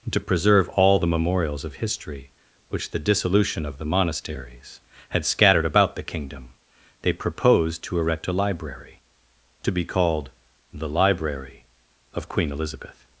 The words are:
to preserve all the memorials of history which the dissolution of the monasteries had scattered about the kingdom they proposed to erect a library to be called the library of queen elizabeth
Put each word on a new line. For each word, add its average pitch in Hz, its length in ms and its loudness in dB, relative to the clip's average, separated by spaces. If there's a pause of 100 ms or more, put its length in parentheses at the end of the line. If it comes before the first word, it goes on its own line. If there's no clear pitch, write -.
to 101 100 -2
preserve 95 500 2
all 98 280 4
the 92 80 0
memorials 82 580 0
of 76 120 -8
history 71 560 -8 (380)
which - 220 -6
the - 80 -4
dissolution 92 640 2
of 69 120 -8
the 76 80 -8
monasteries 76 920 -4 (300)
had - 160 -2
scattered 92 400 4
about 95 300 2
the - 80 -8
kingdom 69 500 -10 (480)
they 90 120 2
proposed 85 720 2
to 90 160 -2
erect 80 280 -2
a 92 60 -2
library 82 680 -4 (640)
to - 80 0
be 87 140 -2
called 80 460 0 (420)
the 78 160 -6
library 78 760 0 (480)
of - 160 -8
queen 80 220 -2
elizabeth 76 540 -8 (140)